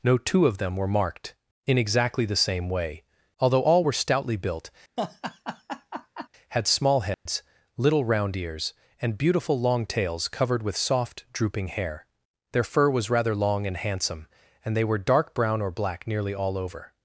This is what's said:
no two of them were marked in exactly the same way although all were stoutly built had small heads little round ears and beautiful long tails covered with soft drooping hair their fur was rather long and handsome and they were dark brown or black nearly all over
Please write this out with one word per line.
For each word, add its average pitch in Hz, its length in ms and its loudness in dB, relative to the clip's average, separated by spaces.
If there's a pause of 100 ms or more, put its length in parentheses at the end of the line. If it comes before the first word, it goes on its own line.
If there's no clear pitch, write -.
no 127 140 6
two 180 300 4
of 104 100 2
them 92 180 -2
were 95 120 0
marked 98 480 0 (320)
in 135 100 4
exactly 120 480 2
the 104 100 -2
same 92 340 0
way 85 340 -4 (360)
although 131 240 4
all 165 220 4
were 147 100 0
stoutly 127 440 0
built 90 340 -6 (1800)
had 110 160 0
small 139 360 2
heads - 400 -6 (340)
little 143 280 2
round 104 320 0
ears 82 380 -6 (260)
and 113 180 -2
beautiful 156 420 2
long 120 260 2
tails 85 420 -2
covered 123 340 -2
with 104 140 -4
soft - 560 -2
drooping 101 360 -2
hair 82 380 -6 (460)
their 120 120 2
fur 143 260 2
was 117 200 0
rather 117 260 2
long 101 300 0
and 92 100 -4
handsome 90 520 -4 (360)
and 110 120 -2
they 113 80 2
were 110 140 0
dark 131 340 2
brown 110 300 0
or 98 80 -2
black 90 380 -4
nearly 104 260 -2
all 98 240 -2
over 90 340 -8 (120)